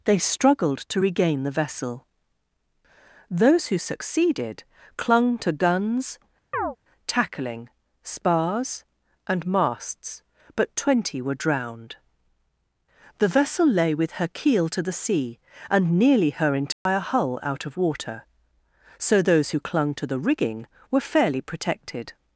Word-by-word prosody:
They 210 -2 +5
struggled 180 - +3
to 190 - 0
regain 175 -7 +2
the 140 +2 -2
vessel; 130 -4 -5 1.2
those 265 - +5
who 185 -3 0
succeeded 325 - -2 0.3
clung 240 0 +3
to 170 - 0
guns, 190 - 0 0.9
tackling, 120 - -2 0.3
spars 180 +9 -1 0.4
and 185 -4 -2
masts; 190 +1 -2 0.3
but - - -1
twenty 225 - +1
were 135 +2 -3
drowned. 120 -6 -3 1.2
The 205 -4 +3
vessel 285 +5 +3
lay 165 - +3
with 165 +3 -3
her 170 - 0
keel 200 - +2
to 180 +3 -3
the 185 - -4
sea 135 - -2 0.3
and 180 -3 +3
nearly 235 - +6
her 145 0 0
entire 185 +8 -1
hull 195 - -1
out 140 -1 -4
of 150 0 -10
water; 145 -10 -3 0.7
so 205 -3 +4
those 165 -5 +3
who 150 - -4
clung 150 -4 0
to - - -6
the 135 - -2
rigging 115 - -1 0.2
were 275 +1 0
fairly 280 - +3
protected. 160 +4 -6
175 Hz, 125 wpm, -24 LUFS, 140-220 Hz, 1.2 s, nearly